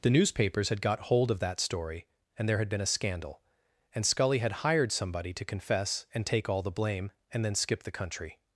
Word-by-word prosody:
The 125 - +4
newspapers 120 - +4
had 110 -3 -2
got 105 +1 +1
hold 125 0 +4
of 110 - -1
that 90 +1 -3
story, 80 0 -2 0.3
and 110 -1 -1
there 110 - +4
had 110 -1 -1
been 105 -1 -1
a - - -2
scandal; 95 -3 -1 0.5
and 110 - -2
Scully 130 +5 +5
had 115 -1 0
hired 150 +1 +2
somebody 90 -3 -2
to - - -7
confess 95 -1 -1
and 115 -2 -3
take 110 +1 0
all 95 -1 +1
the 100 - -4
blame, 100 0 -2 0.2
and 115 -2 -1
then 105 -1 -2
skip - - +1
the - - -8
country. - - -8
105 Hz, 220 wpm, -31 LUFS, 95-115 Hz, 0.5 s, Scully